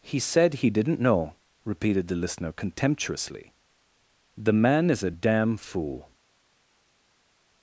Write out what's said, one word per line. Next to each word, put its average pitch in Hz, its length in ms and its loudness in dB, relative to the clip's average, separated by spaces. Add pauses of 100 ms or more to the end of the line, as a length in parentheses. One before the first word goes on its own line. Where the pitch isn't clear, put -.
"He - 180 -6
said 165 360 2
he 123 140 2
didn't 110 300 0
know!" 92 360 2 (280)
repeated 98 440 -2
the 92 80 -4
listener 85 360 -4
contemptuously; - 1000 -6 (840)
"the 107 160 2
man 139 360 4
is 120 140 0
a 92 80 -2
damn 110 480 0
fool!" 71 520 -8 (1500)